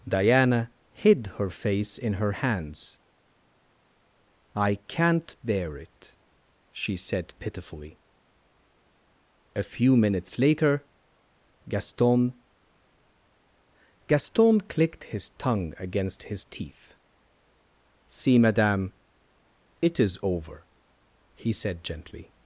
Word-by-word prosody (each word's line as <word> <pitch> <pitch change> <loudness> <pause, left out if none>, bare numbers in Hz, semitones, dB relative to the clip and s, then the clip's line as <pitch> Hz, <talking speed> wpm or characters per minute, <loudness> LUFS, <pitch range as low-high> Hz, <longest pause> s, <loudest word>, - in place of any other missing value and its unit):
Diana 120 +3 +4 0.2
hid 205 - +4
her 100 -2 -2
face 105 +1 -2
in 115 -5 -2
her 100 +1 -1
hands. 100 - -4 1.6
"I 105 0 +2
can't 165 +11 0
bear 95 -10 -3
it," - - -19 0.6
she - - -4
said - - -2
pitifully. 75 0 -11 1.6
A - - -1
few 130 +2 +3
minutes 100 -6 +1
later 145 +1 +3 0.8
Gaston 125 +1 +2 1.7
Gaston 220 +9 +5
clicked 165 -5 -1
his 105 - -2
tongue 100 - -3
against 95 +1 -4
his 100 -2 -5
teeth. - - -13 1.1
"See, 130 -2 +3
Madame. 105 -4 +3 0.9
It 170 0 +2
is 100 -3 +1
over," 85 -5 -5 0.7
he 115 - -3
said 90 -6 -1
gently. 85 -1 -11
105 Hz, 90 wpm, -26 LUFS, 95-130 Hz, 1.7 s, Gaston